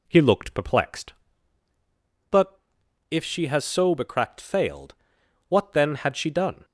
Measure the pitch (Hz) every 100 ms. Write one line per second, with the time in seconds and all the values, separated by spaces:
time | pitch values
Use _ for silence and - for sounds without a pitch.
0 | _ 170 139 98 - - - 120 - -
1 | - _ _ _ _ _ _ _ _ _
2 | _ _ _ 196 185 _ _ _ _ _
3 | _ 160 - - 156 147 - - 185 151
4 | 120 - 113 - - 196 117 71 69 -
5 | _ _ _ _ _ 190 - 151 147 143
6 | 143 - 160 160 185 - -